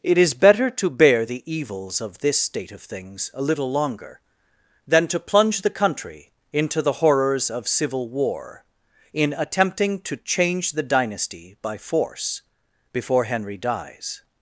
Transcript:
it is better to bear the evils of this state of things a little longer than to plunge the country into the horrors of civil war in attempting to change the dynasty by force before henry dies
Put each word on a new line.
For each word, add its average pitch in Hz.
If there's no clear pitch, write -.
it 170
is 170
better 208
to 196
bear 123
the 123
evils 107
of 104
this 143
state -
of 101
things 95
a 131
little 143
longer 131
than 160
to 175
plunge 214
the 208
country 151
into 151
the 139
horrors 135
of 117
civil 131
war 113
in 147
attempting 190
to -
change 180
the 151
dynasty 104
by 107
force -
before 123
henry 104
dies 95